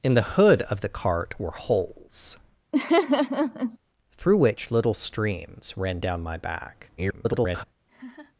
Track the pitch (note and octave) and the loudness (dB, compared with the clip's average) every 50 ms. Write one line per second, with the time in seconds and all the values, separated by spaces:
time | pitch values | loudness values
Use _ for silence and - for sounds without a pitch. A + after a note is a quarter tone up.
0 | - C3+ B2+ A#2+ G#2 - - - G3+ G#3+ D#3+ - - - - G2+ - G2 - - | 2 4 4 4 2 2 4 6 6 6 6 4 2 -4 -4 -4 -4 -8 -8 -2
1 | - G2 F2 E2+ - - - - G2+ D#2+ - - - - A#2+ G2 F2 - - - | -2 0 0 0 -4 -6 -8 -8 -8 -8 -8 -8 -2 0 0 0 0 -4 -10 -20
2 | - _ - - - - - - - _ _ _ _ _ - C4+ - - E4 E4+ | -20 _ -8 -6 -6 -6 -6 -8 -16 _ _ _ _ _ -2 -2 2 4 2 2
3 | E4+ C4+ C4 B3 C#4+ - C#4 C#4 D#4 B3 - - C4 A3+ - _ _ _ _ _ | 4 2 0 0 0 -2 0 -2 -2 -2 -2 -6 -6 -6 -6 _ _ _ _ _
4 | _ _ _ - - F3+ G#3 G3+ C#3+ A2+ - - - - A#2 A#2 A2+ A#2+ G#2 - | _ _ _ -2 2 2 4 6 4 4 2 0 -6 0 0 2 2 2 0 0
5 | - - - A#2 G#2+ G#2+ F#2+ E2 D#2+ - - - - - - G2 F#2+ F#2+ F2+ E2+ | -4 -6 -4 -2 -2 -2 -2 -4 -8 -14 -18 -12 -12 -10 -6 -4 -4 -4 -2 -2
6 | F2+ F#2 F2 E2+ E2 E2 E2 E2 - F2 E2 - - - - _ - - _ - | -2 -4 -4 -4 -4 -6 -8 -6 -6 -8 -8 -8 -10 -14 -18 _ -20 -20 _ -4
7 | F2+ G2 - - - A2 - - F#2 F2+ F2+ - - _ _ _ _ _ _ _ | -4 -4 -4 0 0 0 2 2 2 0 0 -4 -8 _ _ _ _ _ _ _
8 | C4 B3 - - D4 _ _ | -18 -18 -18 -20 -20 _ _